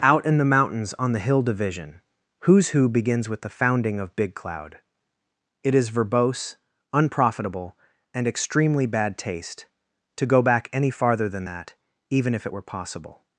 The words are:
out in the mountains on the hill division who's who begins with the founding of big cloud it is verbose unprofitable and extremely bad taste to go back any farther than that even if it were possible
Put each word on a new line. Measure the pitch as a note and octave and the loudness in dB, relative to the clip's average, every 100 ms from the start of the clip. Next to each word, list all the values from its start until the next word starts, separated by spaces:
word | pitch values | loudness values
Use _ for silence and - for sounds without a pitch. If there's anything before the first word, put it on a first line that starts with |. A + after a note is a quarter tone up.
out | C3+ D3+ | 4 4
in | D#3 D3+ | 4 4
the | |
mountains | C#3 C3+ C3 A2 G#2 - | 4 4 2 -2 -6 -4
on | B2+ | -2
the | A2+ | -2
hill | G#2 C3+ | 2 2
division | B2 G2+ G2+ F2 D2+ E2 _ _ _ _ | 2 -2 -4 -6 -14 -18 _ _ _ _
who's | - G3 F#3 | 6 6 6
who | C#3+ B2+ | 2 2
begins | A#2 A2 A#2+ A2 | 2 0 -2 -4
with | G#2+ | -8
the | G#2 | -10
founding | - B2 B2 A2 G#2 | -2 0 2 0 -4
of | F#2+ | -6
big | - G2+ | -4 -4
cloud | - F#2 E2 D#2 - _ _ _ _ _ _ _ _ | -4 -10 -10 -12 -20 _ _ _ _ _ _ _ _
it | C3+ | 2
is | C3 A#2 | 2 2
verbose | A2+ G#2+ A#2+ B2 B2+ - - _ _ _ | -2 0 2 0 -2 -10 -16 _ _ _
unprofitable | C#3+ D3+ - B2 - G#2 F2+ F2+ _ _ _ _ | 0 0 2 0 0 -6 -6 -12 _ _ _ _
and | B2+ | -2
extremely | A#2+ - - D#3 D#3 D3 B2+ | -2 -2 -2 0 2 2 0
bad | A2 G#2+ | 0 -2
taste | G2 A2 E2+ - - - _ _ _ _ | -4 -8 -8 -10 -18 -20 _ _ _ _
to | - | -6
go | B2+ C3 | 2 4
back | B2 A#2+ - | 4 0 -2
any | C3+ C#3 | -2 -2
farther | - B2 A2+ G#2+ | 0 0 0 -2
than | G2 | -4
that | F2+ F2 D#2+ _ _ _ _ | -10 -12 -14 _ _ _ _
even | C3+ B2 | -2 -2
if | A2 | -4
it | - | -6
were | G2+ | -12
possible | - G2 F2 E2+ D#2 - _ | -10 -12 -10 -14 -16 -20 _